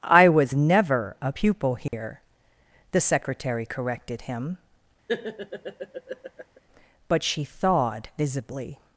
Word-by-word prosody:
"I 175 Hz, +1 st, +10 dB
was 150 Hz, -5 st, +4 dB
never 145 Hz, -, +3 dB
a 135 Hz, 0 st, -3 dB
pupil 140 Hz, -7 st, 0 dB
here," 115 Hz, -6 st, -9 dB, 0.7 s
the -, -, +3 dB
secretary 125 Hz, -3 st, -1 dB
corrected 125 Hz, -1 st, -7 dB
him, 135 Hz, +9 st, -7 dB, 2.5 s
but 165 Hz, -2 st, +2 dB
she 150 Hz, -, -1 dB
thawed 130 Hz, -, -1 dB
visibly. 135 Hz, -2 st, -6 dB
135 Hz, 95 wpm, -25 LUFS, 120-155 Hz, 2.5 s, I